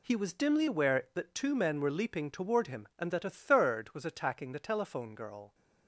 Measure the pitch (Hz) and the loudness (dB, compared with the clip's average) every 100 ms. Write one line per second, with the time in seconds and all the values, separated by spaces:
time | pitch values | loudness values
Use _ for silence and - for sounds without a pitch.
0 | - 233 196 - 285 302 311 170 139 131 | 0 0 0 0 2 4 2 4 4 4
1 | - 180 - - 277 277 170 147 143 151 | 0 -8 -8 -4 -2 2 2 2 0 0
2 | 226 175 147 - 185 233 175 123 104 - | -2 -4 -6 -6 0 0 0 -8 -12 -6
3 | 170 175 147 - - 277 147 113 110 147 | -4 -2 -4 -10 4 6 6 2 -6 -10
4 | 156 - 143 - 131 143 - 214 196 139 | -10 -4 -4 -4 -8 -10 -4 -4 -2 -6
5 | 117 110 107 101 104 _ _ _ | -8 -10 -12 -12 -18 _ _ _